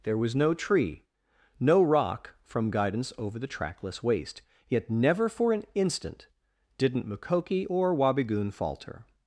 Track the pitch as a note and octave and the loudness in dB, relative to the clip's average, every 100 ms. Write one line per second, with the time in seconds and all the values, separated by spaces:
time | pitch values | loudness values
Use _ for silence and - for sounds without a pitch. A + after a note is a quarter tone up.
0 | - A2 A#2 C3 D#3 E3 - G3 F#2+ D2+ | -2 0 0 2 2 0 2 2 2 -6
1 | _ _ _ _ _ _ B2 F#3 E3+ D3+ | _ _ _ _ _ _ 4 6 6 4
2 | G2+ G2 - _ _ B2 A2+ G#2 G2+ G#2+ | 2 -6 -12 _ _ -2 0 0 0 0
3 | B2+ - G#2+ A2+ C3 - D2+ - F#2+ - | -6 -6 -8 -6 -10 -8 -8 -6 -10 -4
4 | A#2 G#2 - - _ _ _ A#2 - A2+ | 0 0 -2 -16 _ _ _ -2 0 2
5 | C3 F3+ A3+ - A#3 A3 - G3 F#3+ - | 2 2 -2 0 0 0 -2 -2 0 -2
6 | - - - _ _ _ _ - C3 B2+ | -8 -12 -20 _ _ _ _ 0 0 0
7 | G#2+ G2+ - F3 E3 F#3 F#3+ F3+ F#3 D#3+ | -4 -10 -2 -2 0 -4 -2 0 0 2
8 | C3+ C3+ A#2+ G#2 G2+ - D#2+ C#2 - - | 2 2 0 0 -2 -4 -6 -6 -12 -18
9 | - _ | -20 _